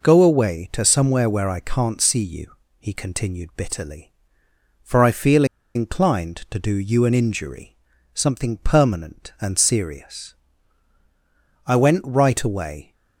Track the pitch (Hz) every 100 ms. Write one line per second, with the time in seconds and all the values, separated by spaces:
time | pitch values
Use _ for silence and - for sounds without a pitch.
0 | - 170 180 143 107 82 95 - 107 143
1 | 135 131 117 101 98 90 - - 117 107
2 | - 127 98 78 76 _ _ _ - -
3 | 95 - 101 90 85 - 87 - 78 73
4 | _ _ _ _ _ _ _ _ - 123
5 | 120 - 139 147 139 _ _ 120 113 -
6 | 185 107 82 85 - 107 110 101 98 117
7 | 120 123 117 101 71 62 - _ _ _
8 | _ - 143 127 120 110 - 156 135 90
9 | 76 - - _ 101 92 - 117 85 71
10 | - - - _ _ _ _ _ _ _
11 | _ _ _ _ _ _ - 123 139 180
12 | 143 131 139 117 120 98 78 76 - _
13 | _ _